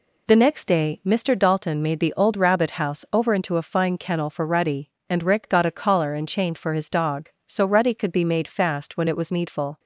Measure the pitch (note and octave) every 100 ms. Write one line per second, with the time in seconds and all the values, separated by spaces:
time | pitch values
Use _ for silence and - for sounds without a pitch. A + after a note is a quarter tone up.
0 | _ _ - A3+ B3+ - - E3 D#3 -
1 | F#3+ A#3 - A3+ F#3+ F#3+ E3+ D3+ D#3 D#3+
2 | D#3+ - G#3 G#3 F3+ F3+ D#3+ - C#3+ D3
3 | - G#3+ A#3 G3+ - E3+ - F#3+ F#3 F3+
4 | - E3 D3+ - D#3+ E3+ F3 C#3 D3 _
5 | _ F3 E3 G#3+ - F3+ E3+ - G#3 F#3+
6 | D3 D3 D#3 - F3+ D#3+ E3 D#3 D3+ E3+
7 | E3 C#3+ D#3+ _ _ - F#3+ G#3 B3 A3
8 | F#3 F3+ E3+ E3 D#3+ - F3 C#3+ - -
9 | E3 D#3+ E3 F3 F3 - C#3+ C#3+